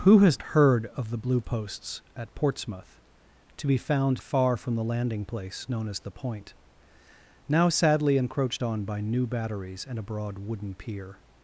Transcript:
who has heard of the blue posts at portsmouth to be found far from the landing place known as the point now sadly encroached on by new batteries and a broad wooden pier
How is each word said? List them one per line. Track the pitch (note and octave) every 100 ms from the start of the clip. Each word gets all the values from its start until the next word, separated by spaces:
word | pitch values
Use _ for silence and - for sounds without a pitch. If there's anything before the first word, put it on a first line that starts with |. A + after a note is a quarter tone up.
who | F#3 G#3
has | G3 -
heard | - D#3 C#3+ A#2+ A2 -
of | A2
the | A#2
blue | A#2 B2+
posts | - A#2 G#2 - - - _
at | - A2+
portsmouth | - D3 - - F#2 - - _ _ _ _ _ -
to | C#3
be | C3
found | - C#3+ C3+ B2+
far | - C#3 B2+ A#2+
from | - A#2
the |
landing | A2+ A#2 A#2+ G#2+ G2+
place | A2+ F#2+ - -
known | A#2 A2
as | G2+
the | G2+
point | - B2+ G#2+ - - _ _ - - - - - _ -
now | D#3 F3
sadly | - D#3+ D3+ D3 C3+
encroached | B2+ - C3 -
on | A#2+ A2
by | G2+ G#2
new | G#2 A#2+ A#2+
batteries | A#2+ A2+ G#2 F#2+ F#2 C3+
and | A#2+
a |
broad | G#2 G#2+ G#2 G2
wooden | G2+ G#2+ G2+ F#2+
pier | - G2+ F#2+ F#2+ _ _